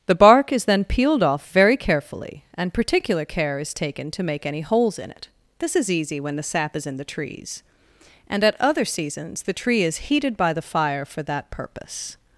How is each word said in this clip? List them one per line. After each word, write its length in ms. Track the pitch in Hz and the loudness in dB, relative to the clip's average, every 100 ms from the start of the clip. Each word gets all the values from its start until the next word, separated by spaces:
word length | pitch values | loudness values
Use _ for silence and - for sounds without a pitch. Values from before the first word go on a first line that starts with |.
| - | -2
The 80 | |
bark 360 | 175 208 254 277 | 8 10 10 4
is 140 | 262 | -2
then 180 | - - | 2 0
peeled 380 | 196 - 269 302 | 2 2 2 4
off 260 | 160 139 - | 2 0 0
very 260 | 185 202 269 | 4 6 4
carefully, 680 | - 151 - 95 - - _ | 2 0 -2 -12 -12 -14 _
and 200 | - 180 | -6 -4
particular 520 | 226 226 370 - 175 | -2 0 0 0 -2
care 340 | 147 - 151 139 | -2 -2 -2 -2
is 140 | 151 | -6
taken 360 | - 151 139 143 | -6 -6 -6 -10
to 120 | - | -4
make 220 | 175 147 | -4 -4
any 160 | 147 151 | -6 -6
holes 360 | 151 220 240 - | 0 2 2 -2
in 140 | 107 | -14
it; 200 | - - _ _ _ | -14 -20 _ _ _
this 160 | 339 | -2
is 160 | 370 202 | 0 0
easy 300 | 170 151 147 | -2 -2 -6
when 140 | 147 | -4
the 80 | 147 | -6
sap 340 | 151 170 151 156 | -4 -2 -2 -4
is 100 | 147 | -6
in 100 | 135 | -8
the 80 | |
trees; 580 | - - 143 - - - _ _ _ _ - - _ | -10 -8 -8 -10 -14 -16 _ _ _ _ -20 -20 _
and 140 | 202 | 2
at 120 | 214 - | 2 4
other 240 | 269 311 | 2 2
seasons 560 | 220 - 147 - 147 - | -2 -2 -6 -6 -10 -8
the 100 | - | -6
tree 300 | 185 247 233 | -4 0 2
is 140 | 165 - | 2 -2
heated 400 | - 294 277 214 | 0 0 0 0
by 160 | 175 | 0
the 80 | 160 | 0
fire 440 | - 165 151 139 | -2 0 0 -2
for 180 | 143 - | -6 -8
that 280 | 151 143 - | -4 -6 -6
purpose. 680 | - 131 - - - - - _ | -12 -10 -14 -14 -12 -12 -16 _